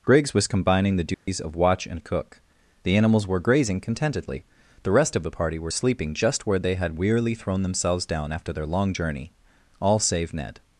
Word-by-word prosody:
Griggs 140 +3 +6
was 100 +1 +4
combining 95 0 +2
the 90 - 0
duties 95 +2 -5
of 80 0 -9
watch 90 +2 +3
and 85 -3 -10
cook; - - -6 0.4
the 90 +2 +2
animals 110 -1 +4
were 95 0 0
grazing 120 -3 +3
contentedly; 115 - -4 0.4
the - - -4
rest - - +4
of - - +1
the - - -5
party 80 -1 -4
were 80 0 -6
sleeping 80 -8 -1
just - - 0
where 95 -3 +1
they 90 0 -1
had 85 -2 -4
wearily 115 +4 +2
thrown 95 -4 -3
themselves 90 -1 0
down 75 -3 -4
after 85 +1 -6
their 75 -1 -6
long 95 +3 0
journey 80 -7 -5 0.5
all 105 +2 +4
save 85 -6 +1
Ned. - - -9
95 Hz, 200 wpm, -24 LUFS, 85-105 Hz, 0.5 s, Griggs